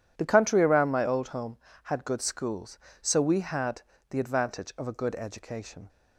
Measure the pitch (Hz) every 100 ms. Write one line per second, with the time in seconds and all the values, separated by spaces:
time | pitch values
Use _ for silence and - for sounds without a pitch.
0 | _ - 160 214 214 202 165 151 143 131
1 | 117 127 127 127 117 117 _ - - 139
2 | - 123 - - 123 101 - - - -
3 | - 160 147 185 175 147 127 117 _ _
4 | _ 135 127 127 120 - - - 123 110
5 | 123 - 110 107 - 117 101 - 98 _
6 | _